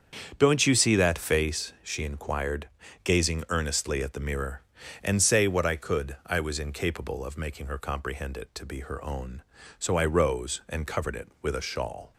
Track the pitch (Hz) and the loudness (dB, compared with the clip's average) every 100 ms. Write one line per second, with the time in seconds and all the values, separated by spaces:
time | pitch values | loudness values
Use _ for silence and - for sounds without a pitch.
0 | _ - - - 143 147 139 123 117 104 | _ -16 -14 6 6 8 4 6 6 6
1 | 87 85 - 78 78 76 - - - - | 6 2 2 2 2 -2 -8 -12 -8 -6
2 | 73 71 - 73 71 73 - _ - - | -4 -6 -4 -2 -2 -4 -8 _ -20 -8
3 | - 90 85 80 - 85 76 - - 71 | 2 4 4 0 -2 -2 0 -2 -2 -2
4 | 69 69 71 71 67 65 _ _ - - | -2 -4 -4 -4 -4 -8 _ _ -18 -6
5 | - 101 - 110 101 90 85 82 - 82 | 0 2 4 4 4 2 0 -2 -2 -2
6 | 69 69 - 87 78 76 73 71 87 78 | -2 -10 -4 -2 -2 -4 -6 -2 -2 -2
7 | 65 69 65 71 78 - 71 71 - 71 | -8 -6 -6 -6 -8 -8 -8 -6 -4 -6
8 | 65 65 69 65 - - 71 69 64 69 | -6 -6 -6 -8 -10 -12 -10 -10 -8 -8
9 | 76 67 62 64 - - - - - 87 | -6 -6 -6 -12 -16 -20 -20 -8 0 2
10 | 80 85 73 64 64 - - 78 78 - | 4 6 4 2 -4 -8 -6 -6 -2 -2
11 | 73 57 - _ 78 65 - - 58 - | -2 -6 -12 _ -4 -2 -4 -4 -4 -6
12 | - | -16